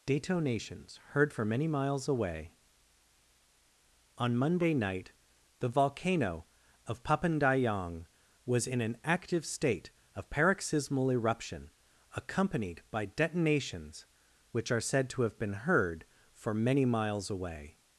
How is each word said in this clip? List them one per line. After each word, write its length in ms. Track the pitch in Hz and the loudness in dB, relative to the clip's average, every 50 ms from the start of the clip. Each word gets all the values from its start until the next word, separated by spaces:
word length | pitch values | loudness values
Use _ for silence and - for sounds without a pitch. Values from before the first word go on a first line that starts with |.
| _ | _
DETONATIONS 920 | - 135 147 - - 185 175 156 135 117 101 - - 90 - - - - - - - | 0 -2 -2 0 -2 -2 0 0 0 0 -2 -4 -8 -12 -14 -16 -18 -20 -20 -20 -2
HEARD 200 | - 143 147 147 | 4 4 4 4
FOR 140 | - - 110 | 4 -2 0
MANY 240 | 107 110 123 156 | 0 0 0 0
MILES 400 | 160 151 139 135 139 139 139 123 | 0 0 0 0 0 -2 -2 0
AWAY 460 | 151 143 120 107 90 80 78 78 85 - _ _ _ _ _ _ _ _ _ _ _ _ _ _ _ _ _ _ _ _ _ _ _ _ _ _ _ _ _ _ _ _ | 0 2 2 2 -2 -2 -6 -10 -12 -16 _ _ _ _ _ _ _ _ _ _ _ _ _ _ _ _ _ _ _ _ _ _ _ _ _ _ _ _ _ _ _ _
"On 160 | - 123 120 120 | -4 -2 0 2
Monday 400 | 120 131 156 180 180 175 165 156 | 2 2 2 2 2 2 2 2
night 380 | 135 107 95 95 92 - - - _ _ _ _ _ _ _ _ _ | 2 0 0 -2 -4 -8 -10 -20 _ _ _ _ _ _ _ _ _
the 80 | - | -4
volcano 800 | 123 120 143 139 139 135 - - 180 190 170 120 95 82 80 - _ _ _ _ _ _ _ _ | 0 4 4 2 2 0 -2 0 0 2 2 2 0 -2 -4 -10 _ _ _ _ _ _ _ _
of 160 | - 120 - _ | -8 -8 -8 _
Papandayang 1000 | - 151 147 - 170 160 151 143 131 131 135 127 113 104 98 90 85 85 82 85 _ _ _ _ _ _ _ _ | 0 0 2 2 0 2 4 4 4 4 4 2 2 0 0 -4 -6 -8 -10 -12 _ _ _ _ _ _ _ _
was 200 | 123 123 123 113 | 0 2 2 2
in 140 | 127 127 123 | 0 -2 0
an 160 | 113 110 117 - - | -2 -2 -4 -4 -2
active 420 | 156 170 180 - - 175 170 - | 0 0 0 0 -2 -4 -4 -2
state 460 | - - - - 139 104 80 - - _ _ _ _ _ | -6 -6 0 0 0 0 0 -4 -16 _ _ _ _ _
of 140 | 101 - _ | -12 -10 _
paroxysmal 840 | - 143 156 185 190 190 - - - 151 135 - 139 131 131 131 | 0 2 4 4 4 2 -2 -2 -2 -2 0 0 0 0 2 2
eruption, 580 | 127 123 110 113 113 - - - - 73 69 - _ _ _ _ _ _ _ _ - | 2 2 2 2 0 0 -6 -10 -10 -10 -12 -16 _ _ _ _ _ _ _ _ -10
accompanied 680 | - - - - 190 196 185 - 131 107 90 85 - - _ | -10 -8 -4 0 0 0 2 0 -2 -4 -4 -8 -12 -14 _
by 120 | - 110 107 | -4 -4 -4
detonations 1040 | 101 - - 156 160 151 180 165 156 151 143 127 - - 87 76 76 - - - _ _ _ _ _ _ _ _ _ - | -4 0 -2 -2 0 2 2 4 4 4 2 0 -4 -10 -10 -12 -12 -16 -18 -20 _ _ _ _ _ _ _ _ _ -4
which 180 | 117 110 - | -4 0 0
are 80 | 127 113 | 0 0
said 300 | - - - 135 131 127 | 0 2 0 0 0 0
to 140 | - - 120 | 0 0 0
have 140 | 107 - | 0 0
been 160 | - 117 101 101 | -4 -6 -4 -4
heard 520 | 101 120 170 185 135 98 87 82 80 - _ _ _ _ _ | -4 0 2 4 4 4 2 -2 -8 -12 _ _ _ _ _
for 220 | _ - - 117 107 | _ -8 -4 -2 0
many 320 | 110 113 123 135 143 131 | 2 2 2 4 4 4
miles 440 | 123 117 110 107 107 104 104 95 - | 2 2 2 0 0 -2 -4 -4 -4
away. 500 | 104 92 92 87 80 76 73 73 - _ _ _ _ | -6 -6 -4 -6 -8 -10 -12 -16 -20 _ _ _ _